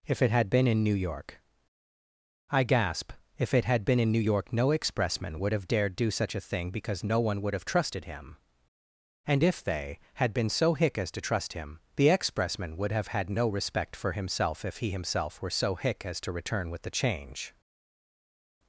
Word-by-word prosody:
If 140 Hz, -4 st, -2 dB
it 125 Hz, -4 st, +5 dB
had 115 Hz, -4 st, +3 dB
been 125 Hz, +3 st, +5 dB
in 110 Hz, -2 st, +3 dB
New 105 Hz, -1 st, +3 dB
York 85 Hz, -7 st, -5 dB, 1.1 s
I 135 Hz, -2 st, +4 dB
gasp 115 Hz, -8 st, +1 dB, 0.3 s
if -, -, -2 dB
it 125 Hz, -3 st, +5 dB
had 120 Hz, -4 st, +2 dB
been 125 Hz, +2 st, +4 dB
in 115 Hz, -2 st, +3 dB
New 115 Hz, -, +3 dB
York, 105 Hz, -2 st, 0 dB
no 125 Hz, +5 st, +3 dB
expressman 95 Hz, -, -1 dB
would 100 Hz, +2 st, 0 dB
have 100 Hz, -4 st, -3 dB
dared 100 Hz, -4 st, +1 dB
do 115 Hz, -2 st, +1 dB
such -, -, -1 dB
a -, -, -3 dB
thing 90 Hz, +1 st, -4 dB
because 105 Hz, -2 st, -5 dB
no 115 Hz, +2 st, +3 dB
one 105 Hz, -3 st, 0 dB
would 100 Hz, -1 st, -2 dB
have 95 Hz, -3 st, -3 dB
trusted -, -, 0 dB
him, -, -, -13 dB, 0.9 s
and 145 Hz, -1 st, +3 dB
if 175 Hz, +1 st, +3 dB
they 70 Hz, -3 st, -4 dB, 0.2 s
had 120 Hz, -5 st, +1 dB
been 110 Hz, -3 st, +1 dB
so 165 Hz, +8 st, +4 dB
hick 155 Hz, -7 st, +2 dB
as 95 Hz, -3 st, -2 dB
to -, -, -7 dB
trust -, -, -2 dB
him, 80 Hz, 0 st, -10 dB, 0.2 s
the 145 Hz, +1 st, +7 dB
expressman 100 Hz, -, 0 dB
would 105 Hz, +1 st, -2 dB
have 110 Hz, -1 st, -1 dB
had 100 Hz, -2 st, -3 dB
no 115 Hz, +3 st, +1 dB
respect 100 Hz, -2 st, -2 dB
for -, -, -3 dB
himself 95 Hz, -3 st, -2 dB
if -, -, -6 dB
he 115 Hz, -, -2 dB
himself 90 Hz, -2 st, -3 dB
were -, -, -4 dB
so -, -, +1 dB
hick -, -, -3 dB
as -, -, -4 dB
to 90 Hz, -, -5 dB
return 85 Hz, 0 st, -4 dB
with 85 Hz, -, -9 dB
the -, -, -7 dB
change. 70 Hz, -1 st, -2 dB
105 Hz, 205 wpm, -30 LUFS, 95-120 Hz, 1.1 s, the